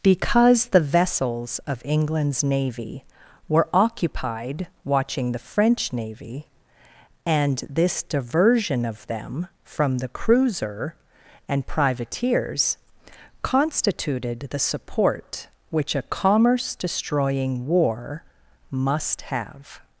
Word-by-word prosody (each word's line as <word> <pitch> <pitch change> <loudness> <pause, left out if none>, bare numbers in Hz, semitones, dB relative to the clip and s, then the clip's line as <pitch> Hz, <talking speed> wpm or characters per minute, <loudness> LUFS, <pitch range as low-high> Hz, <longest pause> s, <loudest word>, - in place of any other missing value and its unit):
Because 240 +5 +6
the 195 -6 +7
vessels 135 -7 0
of 135 -4 -4
England's 150 -2 +1
navy 130 -5 -2 0.4
were 160 +2 +3
occupied 170 - 0 0.2
watching 135 -2 0
the 120 - -4
French 215 - +1
navy, 115 +4 -8 0.8
and 145 -5 +1
this 165 +5 +1
diversion 160 - +2
of 110 -2 -7
them 125 +10 -6 0.2
from 135 -4 -1
the 130 - -4
cruiser 215 - 0 0.5
and 140 -1 -2
privateers 140 - 0 0.7
constituted 145 - 0
the 145 - -5
support - - -1 0.2
which 155 -1 -1
a 140 - 0
commerce 230 - +3
destroying 135 -6 -2
war 150 -3 0 0.5
must 135 +3 -1
have. - - -8
145 Hz, 95 wpm, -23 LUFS, 125-180 Hz, 0.8 s, the